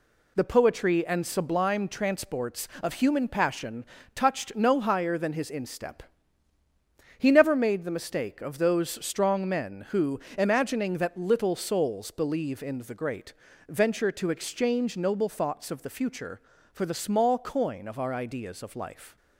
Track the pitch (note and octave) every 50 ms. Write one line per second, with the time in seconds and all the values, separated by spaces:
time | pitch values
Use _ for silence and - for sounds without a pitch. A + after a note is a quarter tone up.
0 | _ _ _ _ _ _ _ F#3+ F#3 - - B3 A#3+ A3+ A3 - - F#3 F3 E3+
1 | D#3+ - F3 F3 E3+ - - G3 E3+ C#3+ E3 F3 F#3 G3 G3+ G#3 G3+ F#3 - -
2 | G#3 G3 G3 - - - - B2+ B2 A#2+ - - - - - E3+ - E3+ - -
3 | B3+ C#4 D4 C#4+ B3+ A3+ - G3+ F3 C#3+ - - - A2 A2+ A#2 B3 - - -
4 | - - _ - B3+ C4+ C4+ - - - - A3 A3 B3 C4+ C#4+ G#3 A3 G3+ F#3
5 | F3 E3+ E3+ D#3+ E3 D#3 D3+ D#3+ D3 - C#3+ D3 B2 - - - - - - -
6 | - _ _ _ _ _ _ _ _ _ _ _ _ _ _ _ _ _ _ _
7 | - - - - - C4 C#4 D4+ D#4 D#4+ D4+ C4 A#3 A3 G3+ F#3+ E3+ F3 E3+ E3
8 | - - - E3 A#2+ G2+ - - G#2+ C#3 C#3+ C3+ E3 F3 F3 E3+ E3+ - - -
9 | - - - - G3 G3 G3 G3 F#3+ F#3 F#3+ E3 A#2+ F#2+ G2 G2 G2 - - G3
10 | D#3 C#3 C#3 C3+ - - - - G3 G3+ G#3+ B3 C4+ - C4 A3+ G#3 F#3+ F3+ D#3+
11 | F3 E3+ - F#3 F3+ F#3 A#3 A3+ A3 G3 F3 - - - G#3+ F#3 D#3+ B2 G#2+ F#2+
12 | G#2+ - - - D#3+ C#3+ D#3 E3 D#3+ C#3+ C3 - C#3 C#3 C3+ B2+ A#2+ - A#2+ -
13 | D#3+ D3 A#2 F#2+ - - - _ - - - - - - E3 E3 G#3+ A3 G#3+ -
14 | A3+ G3 F3+ - G3 E3+ D#3+ - - - - - B3 A#3+ A#3+ B3 B3 A3+ - F#3
15 | F3 F#3+ G#3 G3 A3 G#3 - - E3+ D3 D3 - - - E3 C3+ - C#3+ - -
16 | C4 A#3+ - - B2+ F2 F2+ - _ _ _ _ _ _ _ - F#3+ E3 E3+ -
17 | - G#3 G#3 G#3+ A#3 A#3+ B3+ B3 B3 - - C#4 A#3+ D#3+ A2 F2+ G2 A2 G#2+ C3
18 | B2+ B2+ C3 B2 B2+ A#2 B2+ B2 A2+ F#2 F2+ - - G#2 - A#2+ G2 - - -
19 | - - - _ _ _ _